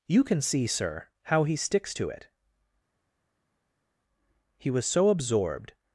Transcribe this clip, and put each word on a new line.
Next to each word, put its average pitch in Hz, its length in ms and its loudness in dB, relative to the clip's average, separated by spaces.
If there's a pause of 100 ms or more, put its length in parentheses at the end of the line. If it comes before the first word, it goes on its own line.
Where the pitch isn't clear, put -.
You 214 160 4
can 175 180 0
see, 135 260 0
sir, 82 420 -4 (140)
how 160 200 2
he 151 120 0
sticks - 380 -2
to 87 160 -4
it." - 200 -12 (2250)
He 135 120 -4
was 127 160 0
so 190 220 4
absorbed 113 640 0 (220)